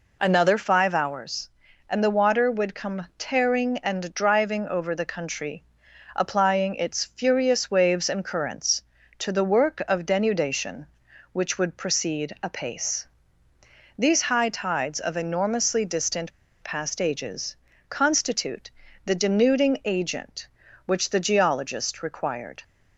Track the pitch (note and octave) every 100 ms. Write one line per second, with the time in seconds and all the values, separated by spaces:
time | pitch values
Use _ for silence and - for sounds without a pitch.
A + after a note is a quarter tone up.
0 | _ _ F#3+ F3+ F3 G#3+ - F#3 F#3+ E3+
1 | C#3+ C#3 A2+ - - _ _ _ _ G#3
2 | G#3+ G#3 G3+ A3 B3 A3 G#3 - G#3 F#3+
3 | F3 _ - C4 B3 B3 B3 B3 G3+ F#3+
4 | F3+ - G3+ G#3+ G#3+ G#3 G#3 F3+ E3 E3+
5 | E3+ - E3+ - D3+ D#3 _ _ _ -
6 | - - F#3+ G#3 F#3+ F#3+ F#3+ - E3+ -
7 | - - B3+ B3+ B3+ B3 - F#3+ F3+ F3+
8 | - G3 F3+ F3 C#3+ E2+ - - _ _
9 | _ _ - F#3+ F#3+ G#3+ D4+ - - F#3+
10 | E3+ G3 A3 F#3+ C#3+ C3+ - F2+ - _
11 | _ - - F#3 F#3 - F3+ - F#3 -
12 | E3+ D3+ D3 - F3+ - B2+ A#2 - -
13 | - _ _ _ _ _ _ - _ -
14 | C4 D#4 - A#3+ A#3 - F#3+ D#3+ C3+ D#3
15 | - E3+ E3+ E3+ G3+ A#3 - A3+ G3 E3
16 | - F3 E3+ _ _ _ - D#3 D3+ -
17 | F3 C#3 B2 F#2 - - _ _ _ -
18 | C#4+ D4+ - A#3+ C3+ - - - - -
19 | - F#3 G3+ G3+ B3 C4+ C#4 C4 G#3+ F#3
20 | E3+ - - - - _ - - - F#3
21 | - G3 F3+ G3+ F3+ C3+ C#3 A#2 - -
22 | D#3+ - D3+ A#2+ G2 - - _ _